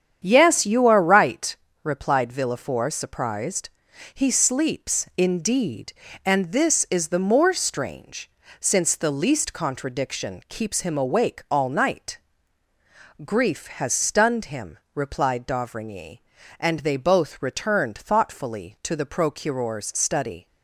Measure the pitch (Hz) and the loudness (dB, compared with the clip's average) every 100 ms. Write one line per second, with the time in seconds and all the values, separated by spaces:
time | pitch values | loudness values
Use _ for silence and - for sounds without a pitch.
0 | _ _ 180 254 339 - 208 233 247 214 | _ _ 4 8 8 6 0 4 6 6
1 | 165 208 151 - - - _ _ 156 139 | 8 8 6 0 -10 -10 _ _ -6 -4
2 | - 139 120 131 127 120 - 123 127 - | 2 2 2 -2 -4 -4 -4 -2 -2 -4
3 | 135 - 120 104 135 - - _ _ - | -8 -6 -6 -4 -6 -8 -10 _ _ -20
4 | - - 269 - - 254 320 - - - | -20 -2 0 2 0 2 -2 -4 -4 -6
5 | - - 185 180 160 262 190 110 - _ | -4 0 0 0 0 0 -2 -6 -14 _
6 | - - 190 196 175 226 330 - - 180 | -20 -6 0 0 0 0 2 0 0 -2
7 | 156 175 190 247 359 349 - - 113 69 | -2 -2 2 4 4 0 -4 -4 -8 -10
8 | - - - _ - - - 196 170 - | -16 -16 -16 _ -20 -8 0 2 2 -2
9 | 156 139 202 302 - - 156 120 135 123 | -2 0 0 0 -2 -4 -6 -4 -6 -6
10 | 131 - 113 90 _ - 220 - 180 147 | -6 -6 -8 -10 _ -8 -4 -4 -4 -2
11 | 131 190 233 - - 147 131 156 262 - | 0 2 0 -4 -2 0 0 0 -2 -2
12 | - - _ _ _ _ _ _ _ - | -14 -16 _ _ _ _ _ _ _ -20
13 | - - 147 208 240 143 - - 127 - | -20 -20 -4 0 0 -2 -12 -8 -4 -2
14 | - 208 226 233 - 147 92 76 _ - | 0 2 2 2 -6 -12 -12 -18 _ -8
15 | 139 - 139 127 123 127 120 113 110 98 | -6 0 0 0 -4 -4 -4 -8 -10 -12
16 | 80 - _ _ - - 170 160 151 139 | -16 -18 _ _ -20 -4 -2 -2 -2 -2
17 | 151 185 147 - 131 - 214 208 131 101 | 2 2 2 -6 -8 -6 -2 0 0 -6
18 | - 214 - - 127 110 87 - - 156 | 0 0 0 -6 -8 -8 -12 -14 -8 -6
19 | 143 - 156 - 160 131 120 110 - - | -4 -2 -2 -2 -6 -4 -4 -4 -6 -4
20 | - 156 127 85 _ _ | -2 -2 -4 -10 _ _